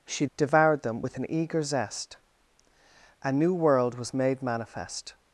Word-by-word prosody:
She 150 - -1
Devoured 155 0 +5
them 115 +1 -5
with 130 0 -7
an 130 - -5
eager 160 0 -1
zest. 135 -8 -4 1.1
A 135 - -1
new 160 +7 +3
world 135 -8 +3
was 120 0 -8
made 130 0 0
manifest 115 -3 -6
135 Hz, 145 wpm, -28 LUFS, 125-155 Hz, 1.1 s, Devoured